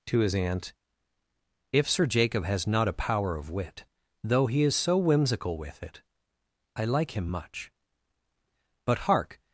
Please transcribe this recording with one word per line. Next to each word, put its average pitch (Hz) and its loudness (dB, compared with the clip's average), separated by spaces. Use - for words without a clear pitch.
to 120 2
his 101 2
aunt, 90 -2
"if 143 2
Sir 175 2
Jacob 117 2
has 95 -2
not 110 2
a 90 0
power 101 -2
of 76 -8
wit; - -8
though 123 2
he 135 0
is 143 2
so 180 0
whimsical 147 2
with 76 -10
it. - -16
I 110 -2
like 143 -2
him 87 -2
much." - -8
"But 120 0
hark 156 0